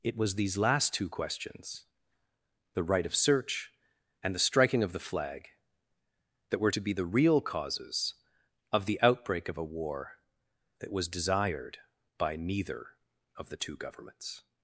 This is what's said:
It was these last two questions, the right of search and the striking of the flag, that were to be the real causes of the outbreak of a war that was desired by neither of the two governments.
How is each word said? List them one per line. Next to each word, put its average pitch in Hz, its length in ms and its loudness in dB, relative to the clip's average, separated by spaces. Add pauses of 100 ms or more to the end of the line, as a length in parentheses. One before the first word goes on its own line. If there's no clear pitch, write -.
It 110 140 -2
was 107 160 2
these 98 240 0
last 123 380 2
two 92 140 -2
questions, - 760 -8 (880)
the 98 80 -2
right 87 240 2
of 85 100 -4
search - 560 0 (520)
and 95 100 -2
the 90 60 -4
striking 131 420 4
of 92 120 0
the - 120 -8
flag, 71 440 -4 (1000)
that 95 100 0
were 104 120 4
to 107 100 0
be 101 140 -2
the 90 120 0
real 143 360 6
causes - 720 -6 (580)
of 98 140 2
the 104 160 0
outbreak 117 480 4
of 85 80 -8
a 82 60 -4
war 78 540 -8 (640)
that - 120 -8
was 92 160 -2
desired 90 720 -2 (380)
by 78 200 0
neither 85 580 -4 (400)
of - 140 -12
the 76 80 -10
two - 180 -8
governments. - 680 -14 (220)